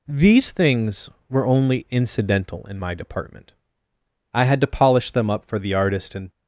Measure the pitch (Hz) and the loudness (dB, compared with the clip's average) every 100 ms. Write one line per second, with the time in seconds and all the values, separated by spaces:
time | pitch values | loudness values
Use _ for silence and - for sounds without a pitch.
0 | - 143 185 233 - - 165 120 110 101 | -8 2 6 6 2 0 2 2 -2 -6
1 | - _ _ 131 131 131 135 127 - 123 | -14 _ _ -2 2 2 2 -2 -2 -2
2 | 123 - 101 98 95 87 - 98 90 87 | 0 -2 0 -2 -2 -12 -12 -10 -8 -8
3 | - - - - _ _ _ _ _ _ | -8 -10 -10 -18 _ _ _ _ _ _
4 | _ _ _ 117 127 135 139 - 135 127 | _ _ _ -2 0 2 0 2 4 4
5 | - 123 110 104 _ 107 98 95 98 95 | 0 -2 -2 -4 _ -6 -2 0 0 -2
6 | - 98 95 _ | -6 -12 -14 _